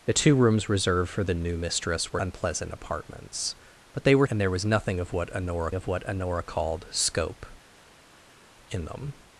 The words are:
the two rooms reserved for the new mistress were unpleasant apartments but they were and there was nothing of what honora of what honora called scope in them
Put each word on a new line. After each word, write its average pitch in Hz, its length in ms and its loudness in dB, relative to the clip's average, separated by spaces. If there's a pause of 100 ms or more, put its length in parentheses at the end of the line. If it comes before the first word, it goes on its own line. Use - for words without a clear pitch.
the - 80 2
two - 240 6
rooms 110 340 6
reserved 92 400 2
for 101 160 -2
the 92 80 0
new 85 240 -2
mistress 85 560 -2
were - 80 -2
unpleasant 85 540 -4
apartments - 800 -8 (380)
but - 100 -8
they 139 100 8
were 139 160 6
and 107 120 2
there 95 100 4
was 92 140 -2
nothing 104 340 2
of 90 140 -4
what 87 220 -2
honora 87 400 -2
of 90 140 -4
what 92 200 -2
honora 90 340 -2
called 82 480 -4
scope - 560 -2 (1300)
in 87 140 -4
them 139 280 -10 (260)